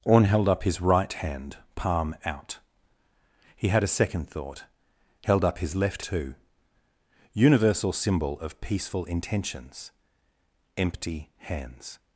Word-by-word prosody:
Orne 115 0 +8
held 105 0 +4
up 95 - +3
his 95 -2 0
right 90 +1 +4
hand, 70 -2 -7 0.2
palm 80 -3 -1
out. - - -6 1.0
He - - -1
had - - +4
a - - +1
second - - 0
thought: - - -10 0.6
held 100 -2 +4
up 90 - +1
his 90 +1 -5
left 100 0 -1
too. 75 -9 -5 1.0
Universal 110 -6 +5
symbol 85 -8 0
of 80 -1 -9
peaceful 95 -3 -4
intentions: 85 - -5 0.9
empty 85 -4 -4
hands. 65 -1 -10
90 Hz, 125 wpm, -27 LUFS, 80-100 Hz, 1.0 s, Orne